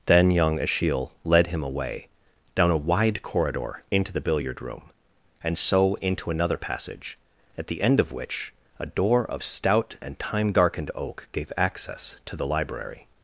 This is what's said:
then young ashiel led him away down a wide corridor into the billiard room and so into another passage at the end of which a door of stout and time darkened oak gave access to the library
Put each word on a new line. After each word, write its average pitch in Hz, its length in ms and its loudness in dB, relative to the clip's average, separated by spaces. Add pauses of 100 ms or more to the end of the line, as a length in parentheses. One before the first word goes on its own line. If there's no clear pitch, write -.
then 90 240 8
young 80 280 2
ashiel 69 520 -2 (120)
led 85 240 6
him 80 160 -4
away 67 460 -6 (460)
down 87 160 4
a 82 60 2
wide 92 440 0
corridor 67 720 -4
into 98 200 0
the 90 100 -4
billiard 71 400 -2
room 60 220 -10 (600)
and 85 140 -2
so 95 380 2
into 95 360 -4
another 82 260 0
passage - 600 -8 (400)
at - 100 -8
the 85 140 -4
end 123 180 6
of - 120 0
which - 420 -8 (260)
a - 80 -4
door 110 380 2
of - 180 -6
stout - 580 2
and - 180 -10
time 107 340 -2
darkened 87 420 2
oak - 380 -8
gave 76 240 -6
access - 600 -2 (100)
to - 100 -10
the 69 100 -2
library 67 600 -4 (180)